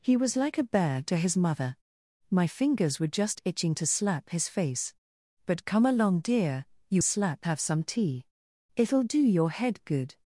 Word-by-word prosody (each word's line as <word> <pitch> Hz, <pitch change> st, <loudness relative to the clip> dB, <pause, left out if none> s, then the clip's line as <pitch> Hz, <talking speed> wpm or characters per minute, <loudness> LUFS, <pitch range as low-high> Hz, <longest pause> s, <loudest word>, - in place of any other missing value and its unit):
He 255 Hz, 0 st, +4 dB
was 255 Hz, -1 st, +1 dB
like 280 Hz, +4 st, 0 dB
a 305 Hz, -, +2 dB
bear 170 Hz, -, 0 dB
to 180 Hz, -, -1 dB
his 180 Hz, +2 st, +1 dB
mother. 145 Hz, -7 st, 0 dB, 0.5 s
My 180 Hz, -3 st, +3 dB
fingers 195 Hz, -, 0 dB
were 160 Hz, -, 0 dB
just 205 Hz, +7 st, -2 dB
itching 170 Hz, -3 st, -1 dB
to 160 Hz, -, -3 dB
slap 180 Hz, 0 st, +1 dB
his 170 Hz, -2 st, 0 dB
face. 140 Hz, -, -2 dB, 0.5 s
But 180 Hz, -2 st, -2 dB
come 215 Hz, +4 st, +4 dB
along, 220 Hz, -9 st, +3 dB
dear, 160 Hz, -, 0 dB, 0.2 s
you 185 Hz, -4 st, +3 dB
slap 185 Hz, -3 st, +1 dB
have 165 Hz, -5 st, -2 dB
some 160 Hz, 0 st, 0 dB
tea. 160 Hz, -, -3 dB, 0.5 s
It'll 260 Hz, +3 st, +3 dB
do 245 Hz, +6 st, 0 dB
your 175 Hz, -, +4 dB
head 235 Hz, +3 st, -3 dB
good." 140 Hz, -2 st, -3 dB
180 Hz, 180 wpm, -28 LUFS, 155-230 Hz, 0.5 s, He